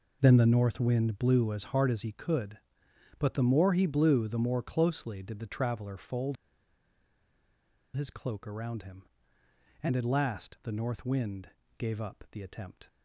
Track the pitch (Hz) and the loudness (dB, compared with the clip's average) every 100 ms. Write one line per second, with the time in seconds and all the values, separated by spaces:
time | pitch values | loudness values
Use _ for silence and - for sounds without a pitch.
0 | _ _ 135 123 117 120 123 - 120 117 | _ _ 8 8 8 6 2 0 0 2
1 | 113 101 123 127 110 107 - 135 135 113 | 0 0 2 2 2 -4 -2 0 0 0
2 | 110 - - 156 101 104 _ _ _ _ | -6 -8 -4 -4 -4 -14 _ _ _ _
3 | _ - 139 - 123 135 190 180 185 143 | _ -4 -2 2 4 4 4 2 0 2
4 | 160 131 110 113 120 123 - - 170 156 | 4 4 2 -2 0 -2 -2 0 0 0
5 | 117 98 95 104 107 - 127 113 101 95 | -8 -10 -10 -10 -10 -4 -4 -4 -8 -12
6 | - 123 135 135 _ _ _ _ _ _ | -8 -6 -4 -8 _ _ _ _ _ _
7 | _ _ _ _ _ _ _ _ _ 135 | _ _ _ _ _ _ _ _ _ -6
8 | 143 - 131 107 107 104 117 113 95 95 | -6 -6 -6 -6 -8 -8 -6 -8 -10 -16
9 | _ _ _ _ _ _ _ _ - 127 | _ _ _ _ _ _ _ _ -2 0
10 | 117 139 139 98 - - - 107 117 117 | 0 0 0 -4 -12 -12 -8 -4 -4 -6
11 | 123 135 110 98 92 _ _ _ 117 110 | -2 -2 -2 -6 -12 _ _ _ -6 -4
12 | 104 - - 107 95 - 95 - - _ | -8 -10 -14 -12 -12 -12 -14 -14 -20 _